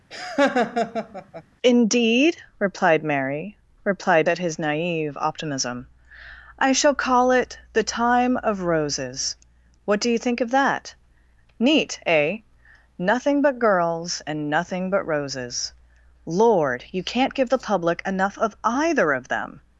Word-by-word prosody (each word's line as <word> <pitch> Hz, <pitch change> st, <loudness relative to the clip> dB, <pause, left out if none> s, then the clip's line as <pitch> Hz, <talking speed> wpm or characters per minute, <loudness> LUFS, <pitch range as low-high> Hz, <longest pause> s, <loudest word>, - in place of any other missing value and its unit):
"Indeed?" 245 Hz, +5 st, +4 dB, 0.2 s
replied 180 Hz, -6 st, +2 dB
Mary, 145 Hz, +6 st, -3 dB, 0.3 s
replied 180 Hz, -4 st, +2 dB
at 175 Hz, -1 st, +1 dB
his 170 Hz, -2 st, -4 dB
naive 155 Hz, -1 st, -3 dB
optimism. 135 Hz, -5 st, -4 dB, 0.7 s
"I 270 Hz, -, +3 dB
shall 285 Hz, +1 st, +4 dB
call 250 Hz, -1 st, +3 dB
it 250 Hz, -1 st, +2 dB, 0.2 s
'The 220 Hz, -, +2 dB
Time 245 Hz, +3 st, +2 dB
of 205 Hz, -5 st, -2 dB
Roses.' 145 Hz, -6 st, -2 dB, 0.5 s
What 205 Hz, +1 st, +1 dB
do 240 Hz, -, +1 dB
you 230 Hz, -, +2 dB
think 245 Hz, +1 st, -2 dB
of 250 Hz, -3 st, -2 dB
that? 265 Hz, -, +1 dB, 0.6 s
Neat, 270 Hz, +2 st, +3 dB
eh? 165 Hz, +4 st, +2 dB, 0.6 s
Nothing 250 Hz, +10 st, +1 dB
but 285 Hz, -4 st, +2 dB
girls, 175 Hz, -5 st, +1 dB
and 150 Hz, 0 st, -5 dB
nothing 180 Hz, +4 st, -2 dB
but 200 Hz, 0 st, 0 dB
roses. 135 Hz, -, -4 dB, 0.5 s
Lord, 165 Hz, -, +2 dB
you 185 Hz, -1 st, -6 dB
can't 260 Hz, +7 st, -1 dB
give 265 Hz, -3 st, 0 dB
the 265 Hz, -2 st, +2 dB
public 175 Hz, -3 st, -1 dB
enough 195 Hz, +1 st, -2 dB
of 225 Hz, -1 st, -1 dB
either 295 Hz, +9 st, +2 dB
of -, -, -3 dB
them. -, -, -5 dB
190 Hz, 125 wpm, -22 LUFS, 155-245 Hz, 0.7 s, Indeed